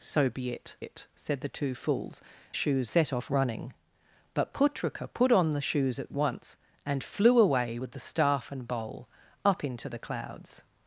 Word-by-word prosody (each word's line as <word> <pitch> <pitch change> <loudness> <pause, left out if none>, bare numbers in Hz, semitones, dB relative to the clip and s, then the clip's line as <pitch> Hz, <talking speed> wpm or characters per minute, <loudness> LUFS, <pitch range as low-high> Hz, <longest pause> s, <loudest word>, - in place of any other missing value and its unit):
"So 140 -4 +2
be 125 -1 -4
it 120 - -8
it", - - -11
said 140 -2 -3
the 145 - -5
two 135 -3 -2
fools, - - -3 0.3
shoes 135 -5 +1
set 155 +7 +4
off 125 0 -3
running, 135 -4 0 0.6
but - - 0
Putraka 285 +1 0
put 250 +1 +2
on 170 -9 +5
the 145 - -1
shoes 135 -3 +1
at - - -7
once, 140 -3 -1 0.3
and 140 -2 -1
flew 235 +4 +5
away 125 - +4
with 130 +1 -6
the 135 - -8
staff 140 -3 +1
and 130 -3 -7
bowl 115 0 -6 0.4
up 200 -5 +4
into 130 -1 -4
the 120 -2 -9
clouds". - - -7
135 Hz, 175 wpm, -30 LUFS, 125-150 Hz, 0.6 s, on